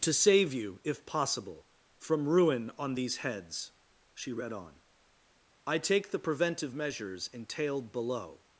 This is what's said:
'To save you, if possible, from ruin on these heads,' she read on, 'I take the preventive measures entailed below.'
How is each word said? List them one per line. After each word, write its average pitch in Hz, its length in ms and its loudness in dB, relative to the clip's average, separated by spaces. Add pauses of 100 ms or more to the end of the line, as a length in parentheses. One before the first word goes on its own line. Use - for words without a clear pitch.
'To 156 120 2
save 196 400 6
you, 104 320 -4
if 147 200 -2
possible, 113 640 -4 (300)
from 147 320 0
ruin 151 500 4
on 135 160 -2
these 127 240 -2
heads,' 98 540 -6 (420)
she - 180 -10
read 117 200 -6
on, 85 240 -10 (920)
'I 156 140 0
take 196 320 2
the 180 80 0
preventive 156 560 0
measures 117 580 -6
entailed 131 600 -4
below.' 117 500 -4 (180)